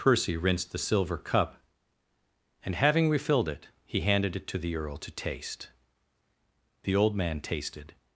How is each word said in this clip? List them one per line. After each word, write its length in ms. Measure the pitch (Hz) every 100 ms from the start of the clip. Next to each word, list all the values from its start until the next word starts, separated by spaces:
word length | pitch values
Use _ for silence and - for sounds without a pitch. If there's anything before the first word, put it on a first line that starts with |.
Percy 340 | 135 117 -
rinsed 360 | 82 92 90 -
the 80 | -
silver 360 | - 104 87
cup, 460 | 85 - 110 92 - _ _ _ _ _ _ _ _ _ _
and 80 | -
having 340 | 87 143 156 160
refilled 400 | 151 - 143 82
it 200 | 73 - _
he 140 | _ 98
handed 340 | 85 101 98
it 120 | 92 -
to 100 | 92
the 180 | 85
earl 220 | 80 76 71
to 140 | -
taste. 580 | - 80 71 - - - _ _ _ _ _ _ _ _ _ _ _
The 100 | -
old 200 | 95 107
man 240 | 104 87 78
tasted. 540 | - 78 71 76 73 - _